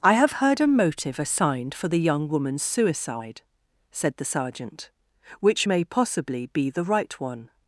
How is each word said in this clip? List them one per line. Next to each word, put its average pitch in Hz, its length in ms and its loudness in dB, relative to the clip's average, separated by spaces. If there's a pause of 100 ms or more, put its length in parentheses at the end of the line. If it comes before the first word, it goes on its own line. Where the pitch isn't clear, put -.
"I 196 100 6
have 262 280 2
heard 277 180 4
a 302 60 2
motive 190 540 2
assigned 139 560 0
for - 120 -4
the 170 120 2
young 151 280 2
woman's 143 360 -2
suicide," 120 800 -2 (480)
said - 260 -4
the 139 80 -6
Sergeant, 127 640 -6 (520)
"which 202 260 4
may 185 180 2
possibly 139 640 -2
be 135 240 -2
the 175 140 -4
right 214 340 0
one. 120 320 -10 (160)